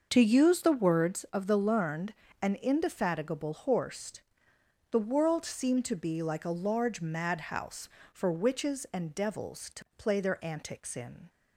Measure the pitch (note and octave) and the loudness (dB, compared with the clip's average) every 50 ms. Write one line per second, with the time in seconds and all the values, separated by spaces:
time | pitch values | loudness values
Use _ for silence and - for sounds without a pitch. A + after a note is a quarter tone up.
0 | _ _ - B3 A#3+ G#3 A3+ C4 D4+ E4+ F4+ - - E4+ D#4 B3 G#3 F3+ E3+ E3 | _ _ 6 6 6 8 8 8 8 8 6 6 4 2 2 4 4 4 4 4
1 | E3 F3 F#3+ - - - - G3+ F#3+ F#3+ G#3+ G3+ G3 G#3+ A3+ A3+ F3+ D#3 D3+ D#3 | 2 0 -2 -6 -10 -6 -6 -4 0 2 2 2 2 2 2 0 0 -2 -2 -4
2 | F3+ G#3+ - _ _ _ _ _ - G3 G3+ - - B3+ C#4 D#4 E4 E4 - - | -6 -8 -10 _ _ _ _ _ -2 -2 -2 0 0 0 2 2 0 -2 -2 -2
3 | A3 F3+ - D#3+ D3+ D#3 E3 D3+ D#3 D3+ D#3 - - C4+ A#3+ F#3 C#3 - - - | -2 0 0 -2 -4 -4 -6 -4 -4 -6 -6 -4 0 2 2 2 2 -2 -10 -14
4 | - - - - _ _ _ _ _ _ _ _ _ _ _ _ _ _ - A3+ | -16 -16 -16 -18 _ _ _ _ _ _ _ _ _ _ _ _ _ _ 0 0
5 | G#3 A3 B3+ D4 D#4 E4 E4 E4 - - - - - B3+ B3+ B3+ A#3+ - A3+ E3 | 0 2 2 2 4 4 2 0 -2 -8 -8 -2 0 2 2 2 0 -2 -4 -4
6 | - E3 D#3+ E3 E3 D#3+ D#3 D#3+ - F3 E3+ F3 F3+ G3+ A3 A#3 A#3+ A#3+ G#3 - | -4 -4 -4 -2 -2 -2 -4 -4 -4 -4 -4 -2 -2 -2 0 0 0 -2 -2 -4
7 | E3+ D#3+ D#3+ D#3+ E3+ F3 F3+ D#3+ - - - - - - - - - - - - | -6 -6 -4 -4 -2 -2 -4 -4 -6 -6 -6 -6 -6 -8 -12 -16 -16 -18 -20 -20
8 | - - _ - - F#3 E3 E3 F#3+ B3+ C4 - - D4 C#4 C4 - - - F#3 | -20 -20 _ -2 -2 -2 0 2 2 0 2 2 -4 -4 -4 -6 -8 -8 -6 -6
9 | E3+ D#3 D3 - G3+ G#3+ F#3+ - A#2 D#2+ - - - - _ - - _ _ _ | -6 -6 -4 -4 -4 -4 -4 -6 -8 -8 -10 -12 -14 -14 _ -18 -20 _ _ _
10 | - A3+ G3+ G3+ F#3 F#3+ F#3 - - E3 D#3+ D3+ - - C#3 - - - - B2+ | -2 0 0 0 0 -2 -4 -4 -6 -8 -8 -8 -10 -12 -14 -12 -12 -10 -10 -10
11 | A#2+ B2 C#3 D#3 D#3+ F3 _ _ _ _ _ | -10 -10 -14 -18 -20 -20 _ _ _ _ _